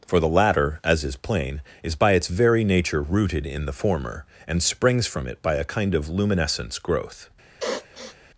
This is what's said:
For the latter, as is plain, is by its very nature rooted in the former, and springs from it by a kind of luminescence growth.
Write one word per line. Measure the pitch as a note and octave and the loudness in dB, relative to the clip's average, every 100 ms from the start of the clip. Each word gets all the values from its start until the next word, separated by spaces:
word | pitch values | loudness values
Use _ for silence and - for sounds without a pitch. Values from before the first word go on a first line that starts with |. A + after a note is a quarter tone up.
For | - F2+ | 2 2
the | D#2+ | 4
latter, | E2+ G#2 E2+ C#2+ D2+ | 4 4 2 0 -2
as | D#2+ E2 | 0 0
is | C#2+ | 0
plain, | B1+ - G2+ C2+ C#2+ - - | -8 -4 -2 -2 -8 -14 -12
is | E2 | -10
by | D#2 A2 | 2 4
its | F#2 - | 4 2
very | F2 A#2+ A2+ | 2 4 4
nature | G#2 F2+ E2 D#2 | 4 2 2 -2
rooted | C#2 G2+ G2 E2 | 0 0 0 -2
in | C#2+ C#2+ | -4 -6
the | D2 | -6
former, | - G#2+ E2 A#1+ - - - - | -2 0 0 -4 -10 -16 -20 -4
and | E2 | -2
springs | - - B2 B2 - | -2 2 2 2 -2
from | - B1+ | -6 -8
it | - | -4
by | E2 | -2
a | D2 | -2
kind | D2 A2+ G2 | -2 -2 0
of | D#2+ C#2+ | 0 -2
luminescence | F2+ G#2 F#2 D2 - A#1 - | -2 0 0 0 -4 -8 -8
growth. | - D2+ - - - _ - - - - - - A#3+ - - | -2 -2 -2 -16 -20 _ -20 -8 -6 -6 -10 -18 -18 -18 -20